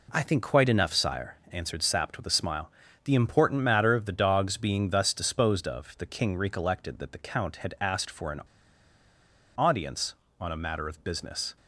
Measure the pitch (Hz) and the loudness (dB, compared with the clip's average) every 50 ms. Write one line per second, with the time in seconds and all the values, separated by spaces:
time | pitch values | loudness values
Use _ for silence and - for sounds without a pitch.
0 | _ - - 170 139 - 165 127 - - - 139 131 127 113 104 90 80 - - | _ -2 -2 -2 0 2 0 0 0 4 4 6 6 6 6 4 4 2 2 0
1 | - 76 65 62 60 - - _ _ - - 90 85 - - 85 - - - 87 | 0 0 -2 -4 -8 -12 -14 _ _ -10 -8 -8 -6 -6 -4 -2 -2 0 0 0
2 | 78 - - - - - - - - 85 78 76 78 - _ _ - - - _ | -2 -2 -6 -12 -4 -2 -2 0 0 -2 -4 -4 -8 -10 _ _ -20 -20 -20 _
3 | _ - 139 127 117 - - 151 156 - - 139 131 127 113 104 107 113 120 117 | _ 2 4 4 4 4 6 4 4 4 2 0 2 4 4 4 6 4 4 2
4 | 107 104 90 - 101 98 95 98 98 95 - - 113 107 98 98 101 95 95 98 | 0 -4 0 2 2 4 4 4 2 0 -4 -2 -2 0 0 0 0 2 2 2
5 | 98 - - - 98 - - - 120 110 104 87 - - 62 64 71 - - - | 2 2 -2 -2 -4 -4 0 2 2 2 2 0 -2 -6 -8 -8 -12 -14 -12 -12
6 | 87 - - - 127 104 90 87 98 98 - 95 85 90 90 - - 80 64 - | -12 -10 -4 -2 -2 -2 0 -2 -2 -4 -2 -2 -2 -2 -2 -2 -6 -12 -10 -10
7 | 71 65 - - - - - 123 101 90 - - - 92 - _ 101 95 95 95 | -12 -14 -12 -16 -16 -6 -4 -4 -4 -4 -6 -8 -10 -10 -6 _ -4 -2 -2 -4
8 | - - - - 85 78 73 71 - _ _ _ _ _ _ _ _ _ _ _ | -6 -8 -10 -10 -8 -8 -8 -8 -12 _ _ _ _ _ _ _ _ _ _ _
9 | _ _ _ _ _ _ _ _ _ _ _ - 139 170 151 104 76 67 65 - | _ _ _ _ _ _ _ _ _ _ _ 2 2 2 2 2 -2 -6 -6 -6
10 | - - - _ _ _ _ _ 87 85 80 80 82 80 80 78 78 78 78 - | -6 -8 -8 _ _ _ _ _ -6 -6 -4 -4 -4 -4 -4 -4 -6 -6 -8 -8
11 | _ 92 85 - - - - - - - - _ _ | _ -6 -6 -6 -8 -8 -8 -8 -8 -8 -10 _ _